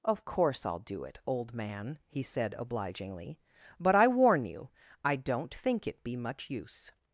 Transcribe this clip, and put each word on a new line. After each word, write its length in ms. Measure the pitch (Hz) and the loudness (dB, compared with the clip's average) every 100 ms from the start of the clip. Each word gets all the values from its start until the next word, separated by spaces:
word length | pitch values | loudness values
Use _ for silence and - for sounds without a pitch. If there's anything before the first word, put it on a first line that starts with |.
"Of 220 | - 214 | 0 -2
course 400 | - - 165 127 | -2 2 2 2
I'll 140 | 98 85 | -2 -4
do 240 | - 98 | -6 -8
it, 160 | 67 - - | -8 -8 -4
old 260 | 127 117 | -4 -4
man," 460 | 117 104 101 107 156 _ | -6 -6 -6 -8 -10 _
he 160 | 143 | -4
said 320 | 131 - 110 101 | -2 -2 -2 -4
obligingly. 840 | 120 117 98 92 98 92 90 160 _ _ - - | -4 -4 -4 -6 -8 -8 -12 -14 _ _ -20 0
"But 180 | 180 196 | 4 6
I 120 | 240 | 6
warn 380 | 247 254 170 104 | 8 6 6 2
you 240 | 78 139 _ - - | -8 -14 _ -20 -4
I 120 | 143 139 | 0 0
don't 380 | 135 123 135 | 0 0 -2
think 320 | - 262 240 - | -4 -2 0 -4
it 160 | - | -6
be 120 | 120 123 | -8 -4
much 340 | 120 131 - | -6 -8 -8
use. 420 | 127 - - - _ _ | -8 -6 -6 -6 _ _